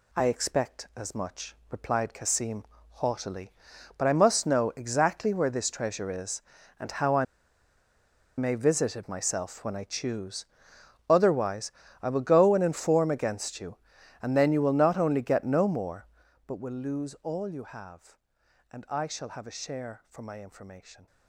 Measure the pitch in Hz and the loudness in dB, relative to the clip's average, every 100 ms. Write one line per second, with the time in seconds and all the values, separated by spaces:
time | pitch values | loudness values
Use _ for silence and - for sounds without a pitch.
0 | _ - 127 117 - 139 120 - - - | _ 0 0 0 -2 0 -2 -8 -18 -12
1 | 104 113 90 - - - _ - - 117 | -10 -6 -8 -8 -14 -16 _ -12 -2 0
2 | 113 - 110 - 113 107 - - - - | 0 -6 -4 -2 -4 -8 -12 -20 -20 -4
3 | 123 113 104 92 95 _ - - - - | -2 -2 -8 -10 -12 _ -20 -20 -20 0
4 | 135 151 214 - 156 131 117 - 120 127 | 2 6 6 4 2 2 2 -4 -4 2
5 | 160 - 214 190 139 123 - - 113 104 | 2 2 -4 0 0 0 -6 -4 -6 -4
6 | 95 92 95 - _ - - _ 120 - | -6 -6 -8 -10 _ -20 -20 _ -10 -2
7 | 139 139 131 _ _ _ _ _ _ _ | 2 2 0 _ _ _ _ _ _ _
8 | _ _ _ - 127 120 139 160 123 - | _ _ _ -4 -2 2 2 4 -2 -4
9 | 98 92 - 98 90 - 113 98 98 - | -10 -6 -4 -4 -6 -8 -8 -8 -8 -6
10 | 127 113 95 - - _ - - - _ | -4 -4 -8 -12 -14 _ -20 -20 -20 _
11 | - 170 196 143 104 101 - _ - - | 4 6 6 4 -2 -4 -12 _ -20 -8
12 | 127 135 127 165 196 196 175 156 - 160 | -2 -2 6 8 8 6 2 0 2 4
13 | 160 143 113 104 - - 90 - _ _ | 4 0 -2 -2 -8 -10 -12 -12 _ _
14 | - _ 120 135 143 151 143 139 156 180 | -20 _ 0 4 6 4 4 4 4 4
15 | 160 139 123 131 123 143 202 147 92 90 | 2 0 2 0 2 2 2 0 -4 -8
16 | - _ _ _ - 107 127 127 135 143 | -16 _ _ _ -12 -8 -8 -6 -6 -6
17 | 143 - 165 165 202 156 113 117 95 87 | -6 -8 -6 -6 -6 -8 -12 -14 -16 -18
18 | - _ _ _ _ _ _ 123 - 139 | -20 _ _ _ _ _ _ -18 -6 -6
19 | 156 - 120 - 113 - - 135 120 107 | -4 -8 -10 -12 -12 -12 -10 -8 -10 -14
20 | _ - 110 107 98 - 98 92 - - | _ -16 -12 -12 -16 -18 -18 -18 -20 -20
21 | 90 _ | -20 _